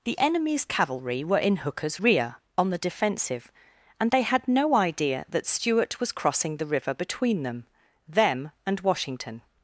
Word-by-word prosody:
The 235 - -3
enemy's 310 -1 +2
cavalry 130 0 -1
were 195 +6 +2
in 200 -1 +3
Hooker's 155 +2 -5
rear, 190 - +3 0.2
on 180 +1 +3
the 180 - -1
defensive, 180 - -2 0.5
and 225 +1 +1
they 260 0 +5
had 255 +2 +1
no 270 +4 +3
idea 155 - +2
that - - -2
Stuart 230 0 +1
was 245 - -2
crossing 155 +2 0
the 155 0 -6
river 135 -2 -1
between 195 - -1
them 120 -2 -7 0.4
them 155 -6 +2
and 195 0 -1
Washington. 130 - -2
180 Hz, 160 wpm, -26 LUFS, 135-230 Hz, 0.5 s, they